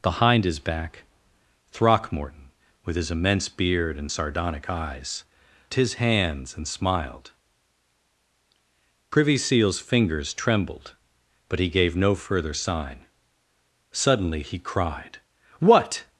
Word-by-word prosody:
Behind 120 -3 +4
his 85 -3 -1
back 80 +1 -7 0.7
Throckmorton, 75 -11 0 0.3
with 85 - -5
his 85 -1 -3
immense 95 +3 +1
beard 85 -4 -1
and 75 0 -8
sardonic 85 +1 -4
eyes, 75 -7 -6 0.5
his 130 -2 +2
hands 90 - 0
and 80 0 -8
smiled. 85 -5 -3 1.8
Privy 150 -2 +4
Seal's 115 -7 +3
fingers 80 - 0
trembled, 105 -7 -2 0.5
but 95 - -3
he 90 - +2
gave 90 -1 +2
no 100 +2 +3
further 90 -6 -3
sign. 75 -2 -5 0.8
Suddenly 80 -5 +1
he - - -9
cried, - - -5 0.4
'What!' - - +6
85 Hz, 105 wpm, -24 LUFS, 80-100 Hz, 1.8 s, What